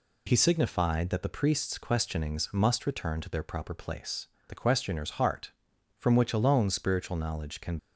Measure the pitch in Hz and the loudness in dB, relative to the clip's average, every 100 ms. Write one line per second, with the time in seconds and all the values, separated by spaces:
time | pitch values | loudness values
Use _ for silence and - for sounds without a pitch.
0 | _ _ - 123 - 160 117 - 87 80 | _ _ 0 4 4 4 2 2 2 2
1 | 87 92 - - 147 151 - - - 120 | 0 -2 -4 0 0 0 -2 -10 -2 0
2 | - 82 78 76 - 98 110 - - - | 0 -2 -2 -2 -2 2 2 2 -4 -4
3 | 82 80 - 80 - 80 - 82 - - | -4 -4 -4 -6 -4 -6 -6 -8 -6 -8
4 | - - - _ _ - 117 131 - 80 | -6 -10 -10 _ _ -2 0 0 0 -4
5 | 76 - 104 - - _ _ _ _ _ | -4 0 0 0 -12 _ _ _ _ _
6 | 123 120 117 110 123 143 101 - 95 92 | 4 4 4 2 4 4 2 0 0 0
7 | - 85 80 78 76 - - 82 _ | 0 -4 -2 -4 -6 -8 -6 -6 _